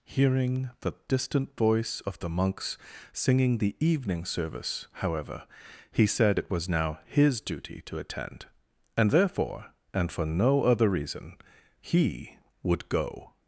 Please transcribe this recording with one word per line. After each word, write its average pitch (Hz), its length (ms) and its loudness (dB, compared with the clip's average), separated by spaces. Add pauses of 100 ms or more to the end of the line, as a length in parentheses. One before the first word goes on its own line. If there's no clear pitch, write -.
Hearing 131 680 0 (100)
the - 120 -2 (140)
distant 135 500 0
voice 110 440 0
of - 180 -8
the 85 100 -4
monks 92 480 -2 (360)
singing 127 440 2
the 104 220 0
evening 120 460 0
service, - 680 -6
however, 80 540 -4 (440)
he 110 140 6
said 104 340 2
it - 120 -2
was 87 200 -2
now 80 360 -2
his 143 360 2
duty - 420 -8
to - 160 -8
attend, - 480 -10 (500)
and 107 140 4
therefore, 110 600 0 (220)
and 90 180 0
for 82 140 -2
no 107 380 2
other 113 260 4
reason, - 480 -4 (440)
he 87 580 0 (240)
would 87 260 0
go. 67 440 -4 (140)